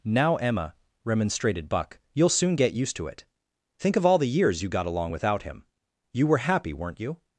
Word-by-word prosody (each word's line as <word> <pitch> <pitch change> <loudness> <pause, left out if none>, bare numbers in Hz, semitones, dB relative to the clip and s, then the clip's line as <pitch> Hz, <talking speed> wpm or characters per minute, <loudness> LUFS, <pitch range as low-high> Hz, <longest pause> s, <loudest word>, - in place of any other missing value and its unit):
"Now, 130 +9 +3
Emma," 110 -10 -2 0.3
remonstrated 105 -6 -1
Buck, - - -3
"you'll 165 +4 +5
soon 180 0 +3
get 130 -5 +3
used 125 +2 -2
to - - -7
it. - - -14 0.5
Think 195 +2 +1
of - - +2
all 185 +1 +8
the 140 - 0
years 120 - +2
you 100 - -4
got 90 0 -2
along 85 -1 -4
without 100 +5 -1
him. - - -13 0.5
You 135 +5 +2
were 155 -1 +4
happy, 180 +6 -1
weren't 85 +2 -9
you?" 150 +9 -7
120 Hz, 205 wpm, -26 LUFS, 100-165 Hz, 0.5 s, all